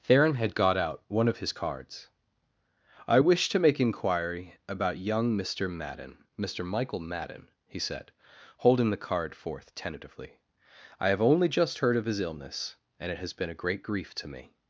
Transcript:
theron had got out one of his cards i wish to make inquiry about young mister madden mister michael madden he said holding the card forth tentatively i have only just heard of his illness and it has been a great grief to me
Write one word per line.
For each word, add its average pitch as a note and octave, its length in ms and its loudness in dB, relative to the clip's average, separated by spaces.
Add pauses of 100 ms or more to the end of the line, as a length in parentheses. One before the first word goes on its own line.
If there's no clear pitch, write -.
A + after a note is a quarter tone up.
theron C#3+ 320 6
had A2+ 200 0
got F#2+ 220 4
out D#2+ 300 -2
one A2 200 2
of A2+ 100 0
his - 160 -6
cards - 560 -8 (1000)
i A#2+ 100 8
wish E3+ 320 4
to G3 100 0
make D#3 200 4
inquiry F2+ 760 -2 (120)
about F#2 300 -2
young A2 360 0
mister G2 320 -4
madden C#2+ 520 -8 (180)
mister G2 300 -6
michael G#2 340 -4
madden E2 480 -10 (180)
he - 120 -12
said - 340 -8 (460)
holding B2 320 4
the G2+ 100 -2
card E2+ 340 -4
forth - 400 -10
tentatively - 640 -12 (600)
i F#2+ 80 2
have G2 140 2
only E3 260 6
just E3 300 0
heard A#2+ 180 2
of A2+ 80 0
his G#2 160 -2
illness D#2 560 -6 (240)
and F2 100 -6
it F2 60 -4
has F2+ 160 -8
been F2 160 -4
a E2 140 -10
great F#2 200 -2
grief G#2 340 -4
to - 120 -8
me C2 220 -14 (200)